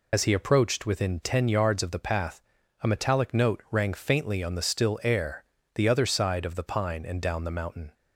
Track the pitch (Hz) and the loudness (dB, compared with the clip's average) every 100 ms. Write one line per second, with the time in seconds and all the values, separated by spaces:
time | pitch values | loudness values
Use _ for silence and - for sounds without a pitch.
0 | _ 107 - 98 - 139 113 - 110 98 | _ 0 2 2 4 4 4 -2 -2 0
1 | 98 87 - 131 123 107 110 101 90 90 | 0 -2 0 0 2 4 2 2 -4 -6
2 | - 107 85 - _ _ _ _ 113 104 | -2 -2 -2 -10 _ _ _ _ -2 0
3 | - 135 123 113 120 98 _ 110 101 90 | 2 0 2 2 2 0 _ 0 0 -2
4 | - 139 110 98 87 87 - - 110 107 | 0 0 2 -2 -2 -2 -4 0 0 0
5 | 117 110 76 - _ _ _ - 107 127 | 0 0 -2 -8 _ _ _ 0 2 2
6 | 123 - 98 90 87 87 - 107 92 82 | 0 0 0 0 -4 -6 -4 -4 -4 -6
7 | 82 90 90 82 82 85 82 - 78 _ | -6 -4 -2 -4 -4 -6 -6 -10 -14 _
8 | _ | _